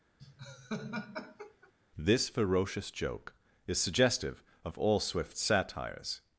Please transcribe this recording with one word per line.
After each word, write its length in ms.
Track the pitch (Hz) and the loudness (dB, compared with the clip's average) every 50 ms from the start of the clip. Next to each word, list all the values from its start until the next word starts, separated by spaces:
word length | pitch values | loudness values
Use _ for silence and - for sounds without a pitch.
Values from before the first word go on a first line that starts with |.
| _ _ _ _ - - - - - - - - - - 214 - - - - 214 - - - 311 - - - - - - - _ - _ _ _ _ _ _ | _ _ _ _ -20 -20 -20 -20 -18 -18 -18 -20 -8 -6 -6 -6 -6 -6 -8 -8 -8 -8 -12 -12 -12 -12 -16 -18 -18 -18 -18 _ -20 _ _ _ _ _ _
This 320 | - 76 90 110 - - - | -2 4 4 4 4 2 -2
ferocious 640 | - 123 107 92 92 92 95 95 - 104 98 - | 0 0 2 4 4 4 4 2 -2 -6 -8 -8
joke 440 | - - 82 67 60 52 - - _ _ _ _ _ _ _ - | -6 -4 -4 -4 -4 -6 -10 -16 _ _ _ _ _ _ _ -2
is 100 | 90 - | -2 0
suggestive 640 | - 98 85 123 127 120 - - 80 69 62 - _ _ _ _ _ | 0 0 4 4 4 4 4 0 -4 -6 -6 -8 _ _ _ _ _
of 120 | 85 - | -10 -4
all 220 | - 71 107 107 95 | 0 4 4 4 4
Swift's 420 | - - - 87 80 - - - | 2 0 -2 -2 -2 -2 -6 -6
satires. 800 | - - 110 95 90 - - - 62 58 - - - - - - _ _ _ | 2 4 4 4 2 0 -6 -8 -8 -8 -8 -10 -8 -10 -10 -10 _ _ _